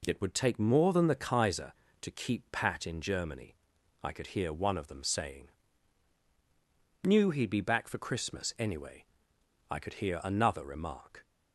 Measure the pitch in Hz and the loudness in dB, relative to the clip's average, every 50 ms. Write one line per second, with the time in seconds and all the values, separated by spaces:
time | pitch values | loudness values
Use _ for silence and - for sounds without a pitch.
0 | - - 82 - 101 90 _ - - 127 113 - 107 110 120 151 165 190 175 180 | -2 -2 -2 -2 -2 -4 _ 0 0 0 2 2 2 4 6 6 6 6 4 4
1 | 170 160 139 - - - 131 120 113 104 82 76 73 67 - _ _ _ _ _ | 4 4 2 0 0 0 4 4 4 4 2 -2 -8 -10 -16 _ _ _ _ _
2 | - - - - - - 120 - _ _ - - 110 101 87 82 - 85 82 82 | -12 -12 -10 -8 -4 -4 -4 -4 _ _ -4 0 0 0 0 -2 -8 -6 -6 -6
3 | 76 98 98 90 87 78 69 64 62 - _ _ _ _ _ _ _ _ _ _ | -2 -2 -2 0 -2 -4 -8 -10 -14 -18 _ _ _ _ _ _ _ _ _ _
4 | - 69 - - - - - 107 92 80 78 80 95 101 95 85 71 - 73 69 | -8 -8 -8 -8 -12 -6 -4 -2 -2 -2 -2 0 0 0 0 0 -6 -8 -14 -8
5 | 67 - - - 80 71 69 69 67 - _ _ _ _ _ _ _ _ _ _ | -4 -4 -2 -2 -4 -6 -10 -14 -20 -20 _ _ _ _ _ _ _ _ _ _
6 | _ _ _ _ _ _ _ _ _ _ _ _ _ _ _ _ _ _ _ _ | _ _ _ _ _ _ _ _ _ _ _ _ _ _ _ _ _ _ _ _
7 | - 180 208 214 208 190 151 143 120 98 104 104 90 - 117 113 - - - 107 | 4 6 6 8 6 6 4 2 0 2 2 0 2 2 0 0 0 -4 -8 -8
8 | - - 107 104 - - - - - - - - 113 107 87 73 69 65 65 - | -4 -4 -4 -4 -4 -6 -8 -8 -8 -8 -4 -2 -2 -2 -2 -4 -8 -12 -16 -20
9 | _ _ _ _ _ _ _ _ _ _ _ _ _ _ 78 78 - - - - | _ _ _ _ _ _ _ _ _ _ _ _ _ _ -8 -6 -6 -10 -8 -4
10 | 107 95 87 82 - 95 98 104 113 110 - - 69 69 69 76 82 82 71 - | -2 -2 -2 -2 -2 -2 2 4 4 2 2 0 -10 -10 -8 -6 -6 -6 -8 -10
11 | - - - - _ _ _ _ _ _ | -14 -20 -20 -20 _ _ _ _ _ _